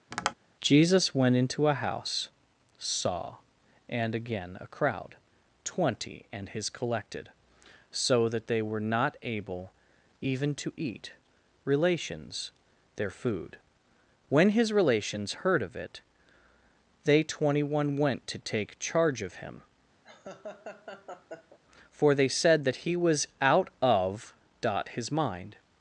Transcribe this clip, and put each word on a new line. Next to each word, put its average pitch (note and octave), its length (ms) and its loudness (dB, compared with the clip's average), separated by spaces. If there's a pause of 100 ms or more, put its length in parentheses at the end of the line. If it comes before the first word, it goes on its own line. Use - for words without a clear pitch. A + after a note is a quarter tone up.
(600)
Jesus E3+ 540 6
went B2+ 200 6
into B2+ 320 2
a D3 60 4
house; A#2 560 -4 (480)
saw - 580 -4 (520)
and A2+ 260 -2
again G#2 460 -6
a - 80 -14
crowd - 480 -4 (480)
twenty - 680 -4
and G2+ 180 -10
his G#2+ 200 -8
collected, A#2 600 -6 (600)
so A#2 380 2
that A2+ 180 -4
they A2+ 140 0
were G#2+ 180 -4
not A2+ 440 0
able F#2+ 480 -8 (500)
even C3+ 340 -2
to - 200 -8
eat - 360 -8 (540)
Relations, C#3 840 -2 (440)
their G2 160 -4
food. - 460 -6 (720)
When E3 220 4
his A3 240 2
relations A2 600 0 (100)
heard F3+ 180 2
of E2+ 140 -8
it, - 260 -12 (1040)
they D3+ 160 6
twenty D3 420 0
one D3 340 -2
went C#3 300 0
to - 100 -10
take - 420 -6
charge D#3 420 0
of F#2 140 -8
him, - 260 -14 (2250)
for D3 200 4
they C3+ 140 4
said D#3 360 4
that C3 120 0
he F3 200 -4
was E3 300 2 (140)
out D3 280 4 (120)
of G#2 540 2 (260)
dot G2+ 280 -2
his A#2 220 -6
mind. G#2 460 -4 (240)